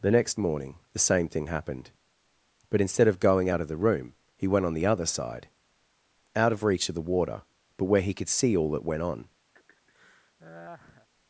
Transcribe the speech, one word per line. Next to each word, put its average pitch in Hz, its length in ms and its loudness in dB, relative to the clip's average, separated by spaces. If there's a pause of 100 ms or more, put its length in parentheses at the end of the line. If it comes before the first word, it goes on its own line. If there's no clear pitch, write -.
The 98 80 2
next 117 260 2
morning 76 440 -4 (140)
the - 60 -8
same 90 280 2
thing 78 180 -6
happened; 76 460 -8 (800)
but 104 100 2
instead 104 260 4
of 95 120 2
going 95 320 4
out 87 100 0
of 80 80 -4
the 78 80 -6
room, 80 400 -2 (220)
he 98 100 -4
went 95 180 2
on 82 80 -2
the 80 120 -2
other 95 200 0
side, 58 440 -8 (880)
out 113 160 4
of 107 100 -4
reach 98 240 2
of 80 80 -6
the 82 160 -4
water, 82 300 -2 (360)
but 95 140 0
where 98 160 4
he 98 60 -2
could 90 160 -6
see 120 260 2
all 78 160 2
that 73 140 -4
went 80 180 -2
on. 73 240 -6 (2000)